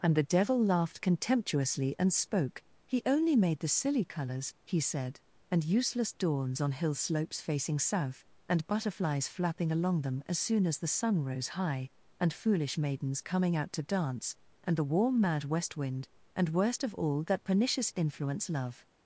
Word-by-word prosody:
And 165 -2 +5
the 155 - +5
Devil 195 - +3
laughed 180 -7 +2
contemptuously 155 - +1
and 185 +1 +4
spoke. 170 - +1 0.2
"He 250 -2 -1
only 305 +3 +4
made 175 - +4
the 160 - -3
silly 270 - +3
colors," 135 -5 -6
he 180 - 0
said, 135 -3 -2 0.3
"and 170 -2 +3
useless 235 +6 +1
dawns 135 -7 -1
on 145 -1 +1
hill 150 +2 -1
slopes 155 +2 -1
facing 150 0 -1
South, 140 -3 -1 0.2
and 170 -3 +2
butterflies 195 -9 -1
flapping 175 -2 -2
along 170 +1 +1
them 135 0 -4
as 175 -2 0
soon 220 -4 +3
as 160 -4 0
the 165 -3 0
sun 215 -9 +2
rose 130 -1 -3
high, 140 -8 -3 0.3
and 175 -3 +2
foolish 165 - 0
maidens 140 -1 -2
coming 180 -1 +1
out 150 -2 -2
to 155 - -3
dance, 140 - -2 0.3
and 175 - +1
the 155 -3 -1
warm 230 +8 +4
mad 160 -7 +2
West 160 +3 -2
wind, 135 -2 -4 0.3
and 180 -3 +2
worst 200 - +1
of 260 - -3
all 150 -2 0
that 190 +4 -1
pernicious 225 +5 +2
influence 150 +2 -2
Love." 130 -6 -5
165 Hz, 175 wpm, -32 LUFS, 140-195 Hz, 0.3 s, And